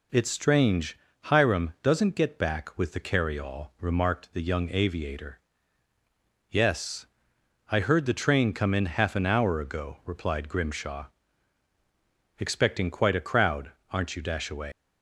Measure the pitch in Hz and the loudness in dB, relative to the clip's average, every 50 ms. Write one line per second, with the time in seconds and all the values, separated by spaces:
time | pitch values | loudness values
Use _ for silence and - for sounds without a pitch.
0 | _ _ - 123 113 - - - - 143 147 147 135 110 92 87 78 - - _ | _ _ 0 0 0 0 -6 0 2 4 6 6 6 6 4 2 0 -4 -10 _
1 | _ _ _ _ - - 151 151 143 127 101 87 85 80 - _ - 131 160 160 | _ _ _ _ -2 4 6 6 6 6 4 2 0 -2 -4 _ 2 2 4 4
2 | 214 196 - - 160 - - _ 95 80 78 78 - - - - 92 80 - - | 2 0 2 0 -2 -2 0 _ -2 -2 -2 -4 -8 -10 -4 -4 -4 -4 -4 -10
3 | - - - 92 82 78 76 73 71 69 67 71 76 - _ _ 87 87 87 87 | -6 -2 0 0 0 0 -4 -6 -8 -8 -10 -10 -12 -14 _ _ -4 0 0 2
4 | 90 90 87 - - _ _ 90 82 87 90 87 87 85 90 95 101 98 87 82 | 2 2 0 -2 -8 _ _ -6 -2 0 0 0 -2 -2 0 0 0 0 0 -4
5 | 76 71 69 73 73 73 71 _ _ _ _ _ _ _ _ _ _ _ _ _ | -6 -8 -10 -12 -12 -16 -16 _ _ _ _ _ _ _ _ _ _ _ _ _
6 | _ _ _ _ _ _ _ _ _ _ - 98 113 107 82 - - - - - | _ _ _ _ _ _ _ _ _ _ 0 2 2 2 0 -2 -8 -10 -12 -12
7 | - _ _ _ _ _ _ _ _ _ _ _ _ - 107 107 95 113 151 170 | -14 _ _ _ _ _ _ _ _ _ _ _ _ -2 0 0 2 2 2 2
8 | 143 127 113 - - - 143 135 127 110 92 - 110 101 98 101 101 85 - - | 2 0 -2 0 2 2 2 4 2 2 0 0 0 0 2 0 0 -2 0 0
9 | 110 101 - 101 92 92 104 120 120 98 85 78 76 71 - 78 73 71 73 - | 0 0 0 -2 0 2 2 2 2 0 0 -2 -4 -6 -8 -8 -8 -10 -14 -14
10 | _ - 85 - - 92 78 76 73 73 - 92 85 78 76 - - 76 71 71 | _ -12 -12 -6 -4 -4 -4 -4 -6 -4 -4 -2 -2 -2 -6 -8 -10 -10 -10 -12
11 | 73 - _ _ _ _ _ _ _ _ _ _ _ _ _ _ _ _ _ _ | -14 -16 _ _ _ _ _ _ _ _ _ _ _ _ _ _ _ _ _ _
12 | _ _ _ _ _ _ _ _ - - - - 127 110 - - 95 87 - - | _ _ _ _ _ _ _ _ -6 -6 0 0 0 0 2 -2 -4 -4 0 0
13 | 113 104 92 90 - - - 120 107 87 76 71 69 - _ _ _ _ - 92 | 0 2 2 0 -4 0 2 2 2 2 0 -4 -8 -14 _ _ _ _ -4 -4
14 | 87 - - 87 78 85 82 78 - - 76 71 73 71 - _ _ _ _ _ | -4 -4 -6 -8 -6 -6 -6 -6 -6 -8 -10 -10 -10 -12 -14 _ _ _ _ _